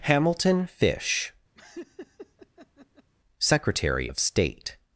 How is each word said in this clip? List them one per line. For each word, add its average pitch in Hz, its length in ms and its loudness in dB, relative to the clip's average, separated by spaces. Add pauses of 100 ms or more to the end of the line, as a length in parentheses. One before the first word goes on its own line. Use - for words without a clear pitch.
HAMILTON 170 600 2
FISH, - 640 -2 (2000)
Secretary 67 760 0
of 62 140 -8
State. - 560 -2 (200)